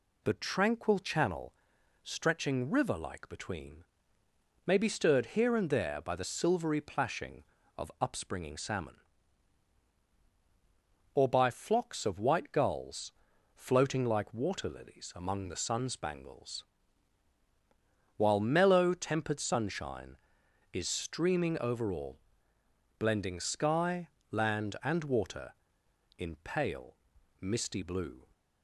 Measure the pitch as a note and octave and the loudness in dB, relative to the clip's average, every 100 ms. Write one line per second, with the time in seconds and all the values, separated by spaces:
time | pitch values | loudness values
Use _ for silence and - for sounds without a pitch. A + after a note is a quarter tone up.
0 | _ _ - G#2 - - G#3 A#3 - G3 | _ _ -2 -2 -4 2 2 2 2 2
1 | - D#3+ B2 D2 B1 _ _ _ _ _ | 2 2 2 0 -8 _ _ _ _ _
2 | - - D#3+ D#3+ D3 C3 B2+ B3+ A#3 F2 | -12 -2 0 0 0 0 2 0 2 -2
3 | C#2+ - - E2+ - E2+ C#2 D2+ - _ | -4 -10 -14 -14 -8 -8 -8 -16 -20 _
4 | _ _ _ _ _ _ - G3 G#3+ - | _ _ _ _ _ _ 2 2 2 2
5 | F3 C3+ A#2 G#3 A#3+ A#3 E3+ C3+ D#2+ D2 | 6 6 4 2 2 2 2 0 0 -4
6 | D#2+ F2 F#2 - E3+ F3+ E3 D3+ - - | -4 -4 -4 0 2 2 2 -2 -2 -2
7 | A#2+ - C2 C2+ - _ _ - - - | -2 -4 -10 -12 -20 _ _ -10 -10 -4
8 | B2+ - - F#2+ D#2 D2+ - G#2 C#2 A#1+ | -4 -4 -6 -6 -6 -10 -6 -4 -6 -14
9 | _ _ _ _ _ _ _ _ _ _ | _ _ _ _ _ _ _ _ _ _
10 | _ _ _ _ _ _ _ _ _ _ | _ _ _ _ _ _ _ _ _ _
11 | _ - C3 B2+ B2+ - - A3+ - - | _ 2 4 6 4 0 0 0 0 -4
12 | G#2+ F2+ A2+ E3 - D#3 A#2 C#2+ C2+ - | -4 0 2 2 0 0 2 0 -8 -12
13 | - _ _ _ _ _ - B2+ C3+ C3+ | -14 _ _ _ _ _ 2 4 4 2
14 | B2 G#2+ G2+ A2 D3+ F#3+ F#2 C2 - - | 2 0 -2 -4 -4 -2 -6 -8 -16 -16
15 | - F2 F2+ G2 F#2 - - A#2 B2+ - | -16 -6 -4 -4 -4 -6 -4 -2 -2 -6
16 | D#2 C#2+ C2+ B1 - - - _ _ _ | -8 -8 -14 -18 -14 -14 -16 _ _ _
17 | _ _ _ _ _ _ _ _ _ _ | _ _ _ _ _ _ _ _ _ _
18 | _ - G#2+ G#2 G#2+ D#3 G3 F#3 F3+ F3+ | _ 2 4 6 4 6 8 8 6 0
19 | - D#3 D3+ C#3+ - B2 G#2 - C#2 C2 | -2 -2 -2 -4 0 0 0 -4 -8 -10
20 | C2 C2 _ _ _ _ _ F#2+ E2 - | -14 -18 _ _ _ _ _ -6 -4 -4
21 | - - F3 F3+ E3+ E3 A#2+ A#2 A2 E2 | -6 0 2 2 0 0 -2 0 -2 -2
22 | C#2 C2+ _ _ _ _ _ _ _ _ | -6 -12 _ _ _ _ _ _ _ _
23 | A2 G#2+ F#2+ F2 - - D3+ D#3+ F3 F3+ | 0 2 -2 -6 -6 -2 0 2 0 -2
24 | E3+ _ _ G#2+ A2 G#2+ G#2+ - C3+ E3 | -8 _ _ 0 2 2 -2 -4 -2 -2
25 | D3+ B2 F#2 C#2+ B1+ - _ _ _ _ | 2 0 0 -8 -12 -16 _ _ _ _
26 | _ - E2+ D#2+ - D#3 B2 C2+ B1+ _ | _ -8 -8 -8 -6 -2 -2 -4 -12 _
27 | _ _ _ _ F#2+ A#2 - G#2 E2+ F2+ | _ _ _ _ -4 -2 -2 -6 -4 -4
28 | D#2+ B1+ - _ _ _ | -4 -10 -20 _ _ _